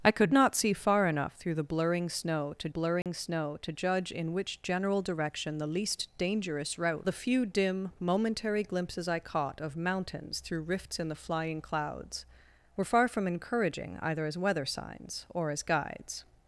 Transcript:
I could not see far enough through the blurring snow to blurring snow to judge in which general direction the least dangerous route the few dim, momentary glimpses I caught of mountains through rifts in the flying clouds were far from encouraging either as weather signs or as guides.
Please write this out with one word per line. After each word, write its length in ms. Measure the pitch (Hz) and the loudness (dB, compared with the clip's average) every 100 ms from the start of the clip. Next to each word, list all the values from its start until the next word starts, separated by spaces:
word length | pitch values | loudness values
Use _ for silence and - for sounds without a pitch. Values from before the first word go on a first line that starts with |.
I 80 | 214 | 6
could 220 | - 262 | 6 6
not 220 | 269 262 | 8 6
see 180 | - 220 | 4 2
far 320 | 196 208 202 | 2 4 4
enough 280 | 185 151 135 | 4 2 -2
through 220 | - 180 | -4 -4
the 80 | 160 | -2
blurring 460 | 147 160 165 175 175 | 0 0 2 2 0
snow 460 | - 165 160 143 151 | -4 -2 -2 -2 -6
to 120 | 156 | -6
blurring 460 | 160 165 175 180 | -2 0 0 -2
snow 460 | 165 - 165 147 151 | -6 -2 -2 -2 -4
to 120 | - | -8
judge 380 | 156 185 185 180 | -2 0 0 -2
in 220 | 135 160 | -4 -2
which 300 | 175 196 - | -2 -4 -6
general 400 | - 180 196 196 | -2 0 2 2
direction 560 | 185 160 151 - 160 151 | 0 0 -2 -2 -4 -2
the 100 | 151 | -2
least 400 | 170 214 - - - | -2 -2 -4 -6 -2
dangerous 600 | 180 214 185 147 151 - | 0 0 0 -4 -4 0
route 280 | 170 160 | 0 2
the 80 | 190 | -2
few 340 | - - 254 233 | -2 2 2 2
dim, 460 | 196 190 190 190 - | 2 2 2 -4 -2
momentary 640 | 175 190 226 220 220 208 | 2 4 2 0 0 0
glimpses 440 | 202 180 175 - 175 | 0 -2 -2 -4 -2
I 120 | 165 | -2
caught 400 | - 165 139 - | 0 -2 -2 -4
of 160 | 156 151 | -6 -2
mountains 640 | 175 190 185 - - - | 0 0 -2 -8 -8 -10
through 220 | - 165 | -4 -4
rifts 360 | 156 185 - - | -2 -4 -2 -4
in 100 | 160 | -4
the 80 | 151 | -6
flying 440 | - 165 160 156 | -2 -2 -2 -4
clouds 640 | - 156 147 - - - - - - - _ - | -2 -2 -2 -6 -10 -12 -14 -20 -20 -20 _ -4
were 80 | |
far 220 | 190 233 247 | 4 6 6
from 220 | - 185 | 2 0
encouraging 720 | 170 - 240 190 - - - | -2 -2 2 2 0 -8 -4
either 240 | 160 156 156 | -2 -2 -2
as 100 | 165 | 0
weather 300 | 196 139 135 | 0 0 -2
signs 580 | - 53 - - - - | -4 -8 -12 -12 -12 -6
or 220 | 175 156 | -4 -2
as 100 | 147 | -2
guides. 600 | - 156 - - - - - - | 0 0 0 -10 -10 -12 -12 -20